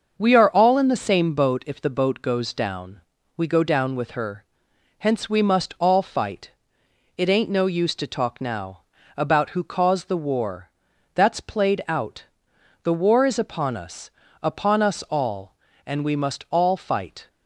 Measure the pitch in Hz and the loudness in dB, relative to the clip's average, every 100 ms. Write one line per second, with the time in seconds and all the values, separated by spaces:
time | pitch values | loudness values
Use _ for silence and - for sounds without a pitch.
0 | _ _ 220 247 208 185 226 262 269 247 | _ _ 4 6 6 6 4 4 2 0
1 | - 185 170 147 135 127 - 139 147 131 | 2 2 2 2 2 0 -6 -6 -4 0
2 | 135 - 131 120 117 - 107 92 92 101 | 0 0 -2 -2 -4 -4 -4 -4 -12 -18
3 | _ _ _ - 165 165 160 143 131 127 | _ _ _ -6 0 0 2 0 0 -4
4 | 120 127 107 104 _ _ _ _ _ _ | -6 -6 -8 -10 _ _ _ _ _ _
5 | 208 220 - 214 202 185 - - 175 185 | -2 -2 0 0 2 2 -2 -2 2 2
6 | 185 147 104 90 - _ _ _ _ _ | 0 -4 -4 -8 -18 _ _ _ _ _
7 | _ - 180 202 226 196 190 170 170 - | _ -4 0 0 0 0 0 0 -2 -4
8 | 139 - 123 - 127 110 95 98 _ _ | -8 -4 -4 -4 -6 -6 -8 -14 _ _
9 | _ - 147 151 147 180 170 - 180 190 | _ -8 2 2 2 -4 -6 0 0 0
10 | - 180 147 127 107 90 90 _ _ _ | -2 -4 -2 -2 -4 -6 -16 _ _ _
11 | _ - 208 - - 220 196 196 - 160 | _ 2 2 0 -8 0 0 0 -2 -4
12 | 110 - - _ _ _ _ _ 170 170 | -4 -10 -20 _ _ _ _ _ -2 2
13 | 190 233 269 240 214 - 143 110 85 - | 4 4 2 0 -6 -4 -4 -4 -10 -18
14 | - _ _ _ 160 - 202 214 208 - | -20 _ _ _ -6 -2 0 2 2 -2
15 | - 151 123 98 98 _ _ _ - 143 | -4 -2 -2 -6 -12 _ _ _ -6 -4
16 | 147 147 143 - - 170 180 185 - 117 | -2 -2 -2 -6 -4 0 0 -2 -2 -4
17 | 90 - - _ | -4 -16 -20 _